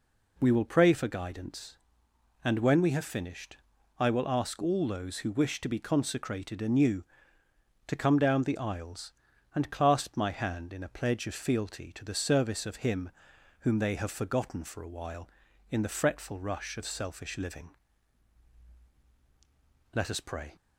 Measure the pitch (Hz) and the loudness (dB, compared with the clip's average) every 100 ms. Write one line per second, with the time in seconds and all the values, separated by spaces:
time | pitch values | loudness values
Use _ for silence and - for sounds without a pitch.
0 | _ _ _ _ 127 117 110 - 175 151 | _ _ _ _ 4 4 4 6 6 6
1 | 117 98 90 90 92 - - - _ _ | 0 -4 -6 -8 -10 -12 -16 -20 _ _
2 | _ _ _ _ 123 110 120 151 180 143 | _ _ _ _ 0 4 6 6 6 0
3 | - 110 87 90 - - _ _ _ _ | -2 -6 -6 -10 -16 -20 _ _ _ _
4 | 120 120 - 123 113 - 165 190 139 92 | 2 2 2 0 -2 -2 0 0 0 -2
5 | 92 - 113 104 147 - 120 113 - 151 | -6 -4 -2 2 0 0 -4 -4 0 0
6 | - 131 - 98 92 98 110 127 139 95 | 0 -6 -6 -8 -8 -4 2 6 6 4
7 | - _ _ _ _ _ _ _ - 143 | -6 _ _ _ _ _ _ _ -8 -2
8 | 139 143 139 135 131 143 120 90 85 90 | 4 6 6 4 2 -2 -4 -6 -8 -12
9 | - _ _ _ _ 147 143 - 143 143 | -16 _ _ _ _ -4 -4 4 4 4
10 | - - 104 - 104 87 87 95 90 - | 0 -2 -2 -2 -4 -4 -8 -10 -10 -2
11 | 123 120 113 - - 117 101 - 87 - | 0 0 -4 -4 0 0 0 -10 -14 -12
12 | 98 98 - 143 113 104 107 - 127 95 | -6 -4 4 4 4 -2 -6 -2 0 0
13 | 90 _ - - _ _ 127 110 104 98 | -4 _ -20 -20 _ _ 2 4 2 0
14 | 101 - 101 127 110 87 78 - 87 85 | -4 -4 -2 -2 -2 -8 -10 -12 -12 -8
15 | 85 85 87 _ _ _ _ 117 104 - | -8 -8 -12 _ _ _ _ -2 -2 2
16 | 147 - - 95 95 95 - - - - | 0 0 -10 -8 -4 -6 -6 -10 -10 -8
17 | 95 - - - 90 - 82 _ _ _ | -8 -8 -10 -6 -6 -8 -18 _ _ _
18 | _ _ _ _ _ - - - _ _ | _ _ _ _ _ -20 -20 -20 _ _
19 | _ _ _ _ _ _ _ _ _ 117 | _ _ _ _ _ _ _ _ _ -4
20 | 95 98 - 82 73 - _ | -2 -4 -6 -10 -10 -16 _